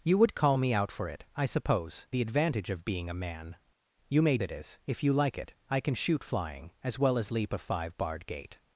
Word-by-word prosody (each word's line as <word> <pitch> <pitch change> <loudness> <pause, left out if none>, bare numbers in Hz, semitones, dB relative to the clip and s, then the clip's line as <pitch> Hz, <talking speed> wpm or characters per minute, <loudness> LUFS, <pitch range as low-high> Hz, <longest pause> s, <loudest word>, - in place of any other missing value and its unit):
"You 175 +3 +5
would 230 +2 +7
call 140 -2 +4
me 130 -1 +2
out 100 -2 +1
for - - -5
it, - - -11
I - - +1
suppose, 85 +1 0
the 125 -2 0
advantage 120 - +1
of 90 -3 -5
being 90 -5 -3
a - - -5
man 85 -2 -7 0.5
You 150 +2 +5
may 150 -5 +5
it 95 - -2
is, - - -6
if - - -4
you 140 -1 +5
like 140 -1 +2
it - - -9 0.2
I 135 0 +2
can 140 -2 -1
shoot 155 +5 +2
flying, 80 - -5
as 130 -1 -2
well 135 -3 +4
as 110 -2 0
leap 110 -3 -2
a 105 - -1
five 85 0 -4
barred 80 +3 -4
gate." 70 - -10
110 Hz, 240 wpm, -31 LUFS, 85-135 Hz, 0.5 s, would